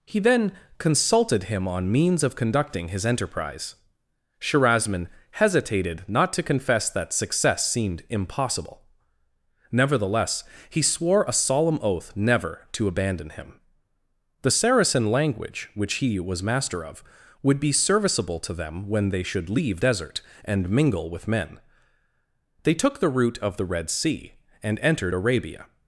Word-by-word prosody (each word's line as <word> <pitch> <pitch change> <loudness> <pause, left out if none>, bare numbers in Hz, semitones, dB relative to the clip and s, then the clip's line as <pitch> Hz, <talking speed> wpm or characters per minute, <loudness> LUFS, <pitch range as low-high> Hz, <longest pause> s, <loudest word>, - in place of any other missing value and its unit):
He 215 - -2
then 230 -3 +4 0.2
consulted 165 - +3
him 95 -2 -4
on 90 +1 -3
means 165 +6 +3
of 135 - 0
conducting 125 - -1
his 100 +2 -4
enterprise. 120 +1 -3 0.6
Sherasmin 115 - +2 0.2
hesitated 105 - +1
not 185 - +2
to 175 - -1
confess 135 -4 +1
that - - -5
success - - +2
seemed 100 -8 -2
impossible; 100 -7 -4 0.9
nevertheless 115 -4 +1 0.3
he 160 - 0
swore 170 +7 +4
a - - +2
solemn 155 +4 +3
oath 95 -6 -3
never 115 +3 0
to 110 - -1
abandon 95 -5 -3
him. - - -17 0.8
The 135 - +2
Saracen 180 - +4
language, 145 -2 -2
which 100 -1 -2
he 115 -8 0
was 90 0 -5
master 110 -5 -2
of, 80 - -15 0.4
would 140 0 +3
be 150 0 0
serviceable 140 - +3
to 85 - -7
them 90 +4 -9
when 105 -2 0
they 95 -1 -2
should 90 0 -5
leave 105 - -1
desert, 125 -5 0 0.2
and 95 -4 -2
mingle 130 - +2
with 85 +5 -11
men. 110 0 -3 1.0
They 155 +2 +4
took 280 +6 +1
the 170 -9 +1
route 120 -1 +1
of 100 -4 -3
the 95 - -4
Red 85 -3 -5
Sea, 85 - -1 0.3
and 105 0 -3
entered 105 - +1
Arabia. 115 +6 -1
115 Hz, 145 wpm, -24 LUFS, 95-150 Hz, 1.0 s, then